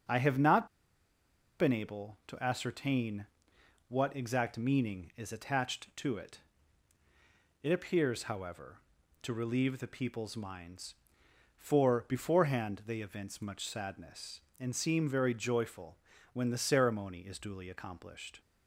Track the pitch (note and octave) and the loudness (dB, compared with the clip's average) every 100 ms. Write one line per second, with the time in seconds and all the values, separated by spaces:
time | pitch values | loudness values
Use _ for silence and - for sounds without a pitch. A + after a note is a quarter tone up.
0 | - B2 C#3+ C3 D3+ G3+ - _ _ _ | 2 4 4 6 6 6 4 _ _ _
1 | _ _ _ _ _ _ D#3 A#2 G#2 G#2 | _ _ _ _ _ _ 4 4 0 -6
2 | G#2 - - - B2+ B2 B2 - C#3 C3 | -10 -14 -16 -2 -2 0 -4 -4 0 0
3 | A2+ G2+ G2+ _ _ _ _ _ _ B2+ | 0 -6 -10 _ _ _ _ _ _ 0
4 | C#3 C#3 A#2 B2 A#2 - B2 C#3 A2+ F#2 | 0 -2 0 0 0 0 2 4 2 -2
5 | E2 - G#2+ A2 - C#3 B2+ - - - | -10 -12 -10 -10 -2 0 0 -6 -10 -6
6 | D3 G2+ E2 - _ _ _ _ _ _ | -4 -4 -8 -18 _ _ _ _ _ _
7 | _ _ _ _ _ _ C#3 F3+ - F3 | _ _ _ _ _ _ 0 0 2 4
8 | C#3+ A2+ - G#2 F2+ F2 C2 - _ _ | 4 0 -4 -6 -6 -10 -16 -18 _ _
9 | _ _ - A2+ A#2 B2 C3 C3 C3 - | _ _ -6 -2 0 2 2 0 -8 -4
10 | B2 A2+ G#2+ A#2 G2 F#2 E2+ F#2 - - | -4 -4 -6 -6 -8 -8 -12 -14 -16 -16
11 | _ _ _ _ _ _ - D3 C3 A#2+ | _ _ _ _ _ _ 4 6 6 4
12 | - B2+ - E3+ D#3 B2+ A2 G2+ G#2 A2+ | 0 -4 4 4 6 2 -2 -6 -6 -6
13 | G#2 G#2 F#2+ - G#2 F#2+ - A#2 G2 F#2+ | -6 -8 -10 -8 -8 -6 -8 -6 -6 -8
14 | E2 - - - _ - B2+ B2 D#3+ E3 | -14 -14 -16 -16 _ -8 -6 -2 0 2
15 | D3+ C3 B2+ A2+ A2+ A#2+ A2+ - E2 - | 2 2 2 2 2 2 0 -8 -16 -18
16 | _ - - B2 B2 A#2+ - C#3 B2+ G#2+ | _ -20 -10 -2 0 0 4 6 6 2
17 | G2 F2 F#2 F#2+ G#2 F#2+ F2+ F2+ G2+ F2 | -6 -10 -12 -10 -10 -10 -10 -10 -10 -10
18 | F2+ - - - _ _ | -14 -14 -14 -16 _ _